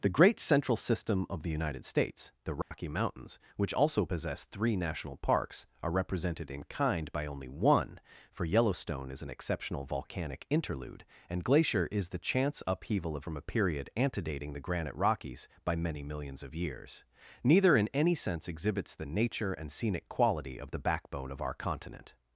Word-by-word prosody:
The 100 - +3
great 175 - +8
central 140 -6 +6
system 110 -4 +2
of 90 -5 -6
the 85 - -2
United 75 -4 -3
States, - - 0
the - - -3
Rocky - - -7
Mountains, - - -3 0.2
which 100 -1 0
also 135 - +4
possess 85 -4 -1
three 110 +1 0
national 85 -4 -4
parks, - - 0 0.2
are 85 - -1
represented 90 -4 -2
in 70 +1 -8
kind 80 -2 -1
by 75 -2 -3
only 70 -3 -8
one, 65 - +3 0.3
for - - -4
Yellowstone 85 - +1
is 65 - -3
an - - -8
exceptional 70 - -3
volcanic 70 0 -6
interlude, 150 - -2 0.2
and 90 0 -3
Glacier 130 - +4
is 100 -4 -1
the 90 -1 -7
chance 135 +3 +2
upheaval 95 -4 -2
of 70 - -10
from 80 +2 -7
a 75 - -10
period 85 - 0
antedating 80 - -1
the 70 - -9
granite 85 -7 -2
Rockies - - 0 0.2
by 85 -1 +1
many 80 -3 -3
millions 70 -2 -7
of 70 +2 -11
years; 80 -6 -6 0.4
neither 170 +4 +8
in 105 -1 +4
any 165 +5 +4
sense 85 - -1
exhibits 95 +3 -2
the - - -8
nature 105 +4 0
and 80 -4 -7
scenic 95 +4 -1
quality 65 -2 +1
of - - -11
the - - -4
backbone 65 -2 -3
of 70 - -8
our - - -2
continent. - - -7
85 Hz, 175 wpm, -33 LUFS, 75-110 Hz, 0.4 s, great